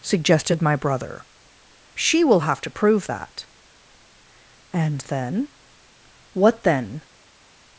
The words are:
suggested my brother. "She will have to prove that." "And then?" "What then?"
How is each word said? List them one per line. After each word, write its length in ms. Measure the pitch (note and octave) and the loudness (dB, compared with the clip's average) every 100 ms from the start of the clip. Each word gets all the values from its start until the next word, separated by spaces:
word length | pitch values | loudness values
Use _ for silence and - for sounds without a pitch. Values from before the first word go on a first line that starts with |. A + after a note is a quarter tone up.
suggested 600 | - F#3 D3+ D#3+ - E3 | 0 -2 4 2 2 0
my 140 | D#3+ | 0
brother. 500 | C#3+ D3 C3 B2+ - - _ _ _ _ _ _ | 0 -2 -4 -6 -14 -18 _ _ _ _ _ _
"She 300 | - - E4 | -6 0 2
will 180 | D#4+ F#3+ | 4 4
have 200 | D3+ C#3 | 2 -4
to 80 | - | -6
prove 380 | - G#3 G#3+ - | -2 2 2 -2
that." 380 | A2+ - - - _ _ _ _ _ _ _ _ - - - _ | -10 -10 -16 -20 _ _ _ _ _ _ _ _ -20 -20 -20 _
"And 280 | F3 D#3 C#3+ | -2 -2 -4
then?" 480 | - C#3 B2+ F#3 C#4+ _ _ _ _ _ _ _ _ | -6 -6 -4 -6 -6 _ _ _ _ _ _ _ _
"What 300 | F#3 G3+ A#3 | 2 2 4
then?" 380 | F3+ C#3 G#2+ C#3+ - _ _ _ _ _ _ | 0 0 -4 -12 -14 _ _ _ _ _ _